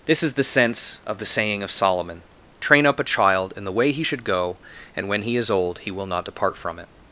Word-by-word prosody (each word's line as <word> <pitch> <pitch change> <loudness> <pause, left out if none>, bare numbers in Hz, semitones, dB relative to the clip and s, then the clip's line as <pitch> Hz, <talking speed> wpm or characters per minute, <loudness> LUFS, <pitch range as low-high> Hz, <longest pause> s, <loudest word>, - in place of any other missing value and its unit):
This 160 +1 +3
is 155 -4 +1
the 135 0 +1
sense 120 -3 +2
of - - -7
the - - -5
saying 105 -2 +1
of 100 - -6
Solomon" 85 -2 -1 0.4
Train 145 -1 +6
up 140 - +2
a - - +1
child 95 -1 +2
in 100 - -12
the 95 - -6
way 120 +8 +2
he 155 +3 -5
should 145 -6 -2
go, 90 -2 -2 0.4
and 95 +1 -5
when 105 0 -1
he 120 +1 -2
is 120 -2 -1
old 90 -2 -1
he 105 - -8
will 95 +1 -8
not 90 -1 -4
depart - - -3
from - - -9
it." - - -16
100 Hz, 255 wpm, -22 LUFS, 95-125 Hz, 0.4 s, Train